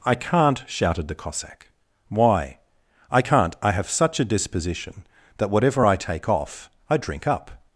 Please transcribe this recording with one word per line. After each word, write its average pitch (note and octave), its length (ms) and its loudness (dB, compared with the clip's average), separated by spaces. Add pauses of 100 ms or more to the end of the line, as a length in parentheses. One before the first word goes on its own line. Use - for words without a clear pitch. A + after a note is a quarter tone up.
"I B2 120 2
can't," D3 520 2
shouted E2+ 420 -2
the E2 60 -8
Cossack. - 540 -12 (400)
"Why?" G2+ 480 2 (540)
"I C3 100 4
can't: A#2+ 420 2
I G#2 100 2
have F#2+ 180 -4
such D#3+ 280 -2
a C3+ 80 0
disposition F#2+ 800 -4 (340)
that G#2 100 0
whatever B2 360 4
I G2 120 6
take - 320 -6
off, E2 420 -4 (160)
I D#3 120 0
drink D2+ 280 -6
up." - 240 -2 (240)